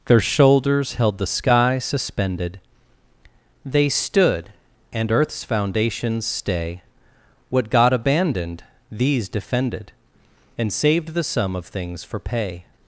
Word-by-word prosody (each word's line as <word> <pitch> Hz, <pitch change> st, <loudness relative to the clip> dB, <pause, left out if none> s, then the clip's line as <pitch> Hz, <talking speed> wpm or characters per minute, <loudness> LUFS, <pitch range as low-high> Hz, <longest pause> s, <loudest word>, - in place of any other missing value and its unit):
Their 120 Hz, -2 st, +7 dB
shoulders 140 Hz, +3 st, +4 dB
held 110 Hz, -5 st, +1 dB
the 100 Hz, -2 st, -3 dB
sky 125 Hz, +4 st, +3 dB
suspended; 95 Hz, -9 st, -3 dB, 1.1 s
They 145 Hz, +1 st, +2 dB
stood, 155 Hz, -, +2 dB, 0.4 s
and 110 Hz, 0 st, -3 dB
earth's 150 Hz, +7 st, +1 dB
foundations 110 Hz, +1 st, -2 dB
stay; 85 Hz, -5 st, -3 dB, 0.7 s
What 130 Hz, -4 st, 0 dB
God 125 Hz, +1 st, +5 dB
abandoned, 125 Hz, -, 0 dB, 0.3 s
these 125 Hz, -2 st, 0 dB
defended, 125 Hz, +4 st, -4 dB, 0.6 s
And 110 Hz, -4 st, -2 dB
saved 160 Hz, +1 st, +2 dB
the 170 Hz, 0 st, -1 dB
sum 95 Hz, -9 st, -1 dB
of 90 Hz, -1 st, -7 dB
things 90 Hz, -3 st, -8 dB
for 110 Hz, -, -8 dB
pay. 100 Hz, -6 st, -5 dB
115 Hz, 115 wpm, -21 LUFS, 95-135 Hz, 1.1 s, Their